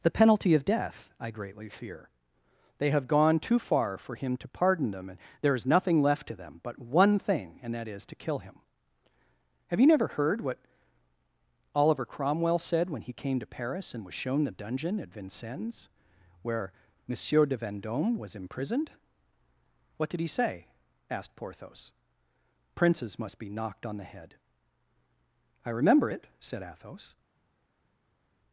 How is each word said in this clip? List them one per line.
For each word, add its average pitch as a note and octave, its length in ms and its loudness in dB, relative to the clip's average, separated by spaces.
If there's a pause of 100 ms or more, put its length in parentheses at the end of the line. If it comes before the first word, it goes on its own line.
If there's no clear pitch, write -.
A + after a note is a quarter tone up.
"The E3 80 4
penalty G#3+ 420 6
of C#3+ 120 4
death, C3 540 -2
I A#2 120 -6
greatly G#2 380 -10
fear; F2+ 400 -12 (720)
they D3 100 2
have C#3 180 2
gone D#3 320 6
too A#3 200 2
far A2 400 0
for - 160 -10
him B2+ 220 -2
to - 100 -12
pardon F3 420 2
them, F#2+ 200 -8
and F2+ 100 -14 (220)
there C#3+ 120 4
is A#2 100 -2
nothing D#3+ 380 4
left C#3+ 260 0
to A2 80 -8
them E2+ 280 -14
but - 160 -10
one F3 400 4
thing, G2+ 420 -4
and A#2 140 -6
that A#2 120 -6
is G2+ 200 -10
to - 80 -14
kill D3+ 240 -4
him. F#2 220 -16 (1040)
Have F3 120 0
you B3+ 60 8
never C#4+ 220 8
heard D#3 340 0
what C3+ 160 -4 (1160)
Oliver D3 280 4
Cromwell E3 540 0
said E3+ 320 0
when B2+ 140 -6
he B2 100 -8
came C3+ 260 -2
to - 60 -4
Paris C3+ 480 -8
and A2+ 100 -8
was E2+ 120 -12
shown C#3 280 0
the A#2+ 80 -2
dungeon C3 520 -4
at F#2 120 -12
Vincennes A#2 760 -10 (540)
where A2+ 280 -4 (340)
Monsieur D3+ 400 2
de C3+ 120 -2
Vendome A2+ 600 -4
was A2 200 -10
imprisoned?" C#3 560 -6 (1040)
"What D#3 140 -4
did E3 100 -4
he E3 80 -2
say?" D3+ 400 -4 (420)
asked G2+ 240 -6
Porthos. - 560 -12 (840)
"'Princes E3+ 420 2
must G#2+ 220 -10
be G2+ 100 -10
knocked G#2+ 340 -8
on G#2+ 120 -8
the G2 80 -10
head.'" F2 320 -18 (1300)
"I B2 40 -6
remember D3 380 4
it," - 200 -6 (120)
said - 240 -10
Athos. F#2+ 540 -16 (1400)